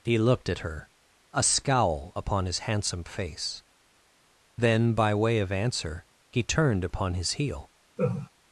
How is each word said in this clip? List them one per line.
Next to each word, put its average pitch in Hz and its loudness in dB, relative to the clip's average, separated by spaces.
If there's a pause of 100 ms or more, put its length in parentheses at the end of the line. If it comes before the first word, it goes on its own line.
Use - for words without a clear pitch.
He 117 2
looked 113 2
at - -2
her, 78 -8 (440)
a 131 0
scowl 92 0
upon 98 0
his 87 -4
handsome 104 -2
face. - -8 (960)
Then 113 4
by 107 4
way 113 2
of 98 0
answer 95 -4 (260)
he 120 0
turned 113 2
upon 90 -2
his 90 -2
heel. 123 -6 (800)